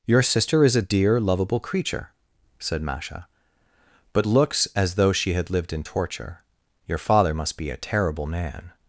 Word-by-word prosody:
"Your 120 Hz, +2 st, +5 dB
sister 140 Hz, +6 st, +4 dB
is 130 Hz, -2 st, +5 dB
a 120 Hz, -, +4 dB
dear, 100 Hz, +2 st, +2 dB
lovable 95 Hz, +2 st, 0 dB
creature," 185 Hz, +6 st, -5 dB, 0.5 s
said 80 Hz, -1 st, -4 dB
Masha, 80 Hz, +4 st, -8 dB, 0.9 s
"but 105 Hz, +1 st, +2 dB
looks 135 Hz, +7 st, +4 dB
as 95 Hz, -3 st, +1 dB
though 95 Hz, 0 st, +4 dB
she 95 Hz, -1 st, 0 dB
had 90 Hz, -1 st, -3 dB
lived 90 Hz, -2 st, -3 dB
in 75 Hz, -1 st, -6 dB
torture. -, -, -7 dB, 0.4 s
Your -, -, -3 dB
father 105 Hz, -7 st, +3 dB
must 80 Hz, -1 st, -4 dB
be -, -, -7 dB
a -, -, -8 dB
terrible 75 Hz, -1 st, -2 dB
man." 85 Hz, -2 st, -8 dB
95 Hz, 170 wpm, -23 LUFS, 80-115 Hz, 0.9 s, Your